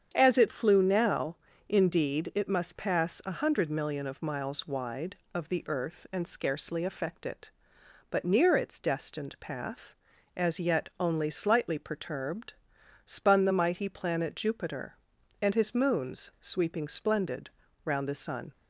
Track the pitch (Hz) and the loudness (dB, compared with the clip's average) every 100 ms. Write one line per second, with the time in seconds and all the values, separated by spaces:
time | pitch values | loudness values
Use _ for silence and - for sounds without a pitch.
0 | _ - 262 254 226 - 220 196 190 202 | _ 4 6 6 4 4 4 6 6 4
1 | 233 147 143 - _ _ - 208 185 175 | 4 0 -2 -8 _ _ 0 4 4 4
2 | 143 143 175 202 196 190 175 - 202 175 | 2 0 -2 -4 0 -2 -2 -4 0 0
3 | 165 - - 170 302 294 160 151 151 143 | 0 -4 -8 -2 0 2 0 0 -2 -2
4 | 139 135 156 147 139 139 - 135 123 120 | -4 -4 -4 -2 -4 -6 -4 -4 -4 -6
5 | 180 - _ 180 151 185 - 143 139 - | -8 -10 _ -8 -4 -4 -2 -4 -4 -8
6 | - 185 170 - 147 143 - 170 180 - | -8 -4 -4 -2 -2 -2 -4 -2 -4 -4
7 | 165 _ - - - _ _ _ - - | -6 _ -10 -10 -16 _ _ _ -20 -20
8 | _ - 175 202 359 226 117 - 160 135 | _ -2 2 4 6 4 0 -4 -2 -2
9 | - - 143 - - 127 131 240 - _ | -4 -8 -10 -12 -10 -6 -6 -10 -18 _
10 | _ _ _ - 175 165 175 165 - _ | _ _ _ -2 -2 0 0 0 -2 _
11 | 175 160 156 - 208 233 - 156 - 147 | 0 0 -2 -2 2 2 2 -6 -4 -10
12 | - 147 135 202 - - _ _ - - | -6 -4 -4 -6 -10 -20 _ _ -20 -20
13 | - - 202 196 190 190 170 175 196 - | -10 0 6 6 6 2 0 -2 -6 -4
14 | 180 165 165 - 214 226 170 139 - _ | -4 -2 -2 -2 -4 -2 -6 -6 -10 _
15 | _ _ _ _ 240 226 214 240 277 190 | _ _ _ _ 0 2 0 0 2 0
16 | 127 127 - _ - - 165 170 147 - | -2 -10 -14 _ -6 -2 -2 -2 -4 -2
17 | 214 214 185 127 147 _ _ _ - 143 | 0 0 0 -6 -10 _ _ _ -4 -2
18 | 139 143 - 127 135 _ | -2 -4 -6 -8 -10 _